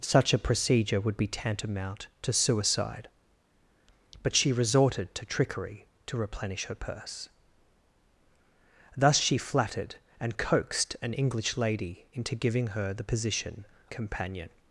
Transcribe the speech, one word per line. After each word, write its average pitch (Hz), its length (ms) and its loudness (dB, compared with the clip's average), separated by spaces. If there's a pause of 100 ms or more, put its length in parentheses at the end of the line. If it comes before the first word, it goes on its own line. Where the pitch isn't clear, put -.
Such - 300 6
a 123 60 2
procedure 113 600 2
would 104 160 0
be 104 120 0
tantamount 101 800 -6 (160)
to 113 100 0
suicide, 110 720 0 (1160)
but - 120 0
she - 160 4
resorted 120 640 4
to - 100 -10
trickery 101 640 -4 (200)
to 131 100 -4
replenish 101 480 -4
her - 100 -6
purse. - 540 -10 (1700)
Thus 139 200 8
she - 200 2
flattered - 580 -2 (240)
and 117 180 -2
coaxed - 640 0
an 120 120 -2
English 120 440 0
lady 110 560 -2
into 120 220 -4
giving 120 340 0
her 98 240 -2
the 107 120 -6
position 110 600 -4 (240)
companion. 92 600 -6 (200)